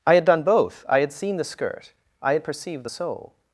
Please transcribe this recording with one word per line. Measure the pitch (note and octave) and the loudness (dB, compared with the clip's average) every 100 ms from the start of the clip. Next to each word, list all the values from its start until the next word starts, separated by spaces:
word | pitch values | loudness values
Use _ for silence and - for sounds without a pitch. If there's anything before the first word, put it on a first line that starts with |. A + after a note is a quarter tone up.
I | - | 6
had | F3 | 6
done | E3 E3 | 6 2
both; | D#3 A3 F2+ - - | 4 2 2 -6 0
I | C3+ | 0
had | C#3+ | 0
seen | - G3 F#3 | -4 -6 -6
the | |
skirt; | D3+ - A#2 - - _ _ _ | -8 -6 -8 -8 -16 _ _ _
I | C3+ | -2
had | D3+ | -2
perceived | D#3 - - D3 | -4 -10 -10 -10
the | A#2+ | -12
soul! | - F3 G2 - _ _ | -10 -8 -8 -14 _ _